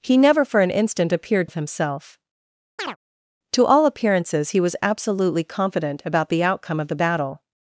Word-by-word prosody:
He 255 Hz, -1 st, +3 dB
never 295 Hz, +2 st, +6 dB
for 225 Hz, -6 st, +2 dB
an 180 Hz, -1 st, +2 dB
instant 190 Hz, -4 st, 0 dB
appeared 180 Hz, 0 st, -1 dB
of 160 Hz, -, -20 dB
himself. 150 Hz, -2 st, -5 dB, 1.3 s
To 245 Hz, -, +4 dB
all 295 Hz, +3 st, +6 dB
appearances 180 Hz, -, 0 dB
he 190 Hz, -, +2 dB
was 175 Hz, 0 st, -1 dB
absolutely 195 Hz, -6 st, -1 dB
confident 165 Hz, -6 st, -4 dB
about 160 Hz, -2 st, -1 dB
the 170 Hz, 0 st, 0 dB
outcome 180 Hz, -3 st, -2 dB
of 150 Hz, -, -5 dB
the 160 Hz, -, -5 dB
battle. 165 Hz, -5 st, -2 dB
180 Hz, 165 wpm, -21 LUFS, 160-210 Hz, 1.3 s, never